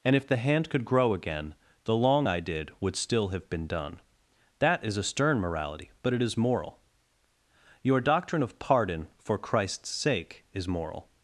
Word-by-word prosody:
And 130 +2 +6
if 135 0 +1
the 135 - +3
hand 150 +6 +2
could 145 -5 -1
grow 125 -1 +4
again, 75 -4 -6 0.3
the 110 - +2
long 135 +5 +5
I 90 -2 +1
did 80 -3 -5
would 95 -1 -2
still 105 +1 +1
have 95 -3 -7
been 80 -2 -5
done. 80 -3 -6 0.6
That - - +4
is 105 -2 -2
a 100 - -1
stern 135 +5 +2
morality, 80 -2 -5
but 125 0 +1
it 125 - 0
is 115 -2 0
moral. 120 +1 0 1.0
Your 130 0 +4
doctrine 155 +4 +2
of 105 -7 -4
pardon 85 -8 +2
"for - - -2
Christ's - - -1
sake" - - -2
is 95 -2 -5
moral. 85 -4 -5
110 Hz, 180 wpm, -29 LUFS, 85-130 Hz, 1.0 s, And